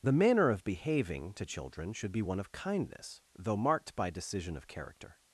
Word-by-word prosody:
The 135 Hz, -, +5 dB
manner 205 Hz, -, +8 dB
of 100 Hz, -6 st, +1 dB
behaving 100 Hz, -, -1 dB
to -, -, -6 dB
children 85 Hz, +7 st, -7 dB
should 105 Hz, -3 st, -5 dB
be 110 Hz, +2 st, 0 dB
one 95 Hz, -2 st, -2 dB
of 100 Hz, -, -8 dB
kindness, 195 Hz, -3 st, -4 dB, 0.2 s
though 105 Hz, +3 st, -1 dB
marked 150 Hz, +8 st, +2 dB
by 90 Hz, -, 0 dB
decision 90 Hz, -1 st, -5 dB
of 70 Hz, -, -12 dB
character. -, -, -13 dB
105 Hz, 190 wpm, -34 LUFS, 90-150 Hz, 0.2 s, manner